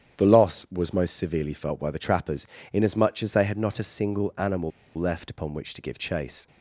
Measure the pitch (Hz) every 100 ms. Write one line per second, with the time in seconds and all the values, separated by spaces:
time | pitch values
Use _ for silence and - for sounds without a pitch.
0 | _ - 101 113 95 - - 90 85 92
1 | 90 - 87 80 76 76 78 71 73 76
2 | - 90 - 71 - - - 101 107 110
3 | 107 - 110 107 101 104 110 - 104 -
4 | 104 101 101 - 98 95 80 - _ 82
5 | 87 85 - - 76 76 - - - -
6 | - 85 71 - - _